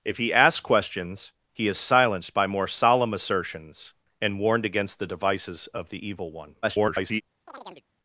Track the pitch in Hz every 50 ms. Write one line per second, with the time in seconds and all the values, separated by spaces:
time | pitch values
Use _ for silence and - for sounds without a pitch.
0 | _ 107 98 - 117 113 82 120 135 160 - - - - 120 104 95 - - 95
1 | 90 87 95 - - - _ _ _ _ _ - 113 104 95 - - - 131 127
2 | 127 117 101 90 87 - _ 101 98 95 98 98 95 90 - - 123 117 123 127
3 | 123 113 104 92 - - 107 92 85 - - 82 80 78 73 - - - _ _
4 | _ _ _ _ 110 104 98 98 101 110 113 117 110 104 92 104 98 95 - _
5 | 101 87 92 82 98 98 98 95 - - 87 80 - - - - 85 _ 101 82
6 | 110 104 98 98 92 80 78 82 76 73 73 _ - 107 - 101 104 107 - 98
7 | 95 - 107 107 _ _ _ _ _ - - - - 202 180 139 _ _ _ _